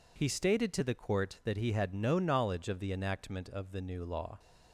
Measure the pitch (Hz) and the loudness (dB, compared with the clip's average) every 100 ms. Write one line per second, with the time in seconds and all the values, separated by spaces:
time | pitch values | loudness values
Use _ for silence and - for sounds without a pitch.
0 | - - 143 - 185 220 226 - 127 117 | -20 -2 -2 2 2 4 2 0 0 -2
1 | - 101 98 - - 104 117 107 95 98 | 2 2 2 -2 -2 0 2 2 2 2
2 | 113 175 180 135 110 87 92 92 98 92 | 2 2 4 2 2 0 -2 -4 -2 -2
3 | 98 95 - 95 90 98 95 98 92 90 | -2 -2 -4 -6 -4 -8 -6 -6 -4 -4
4 | 87 82 85 98 - - - | -4 -4 -6 -12 -18 -20 -20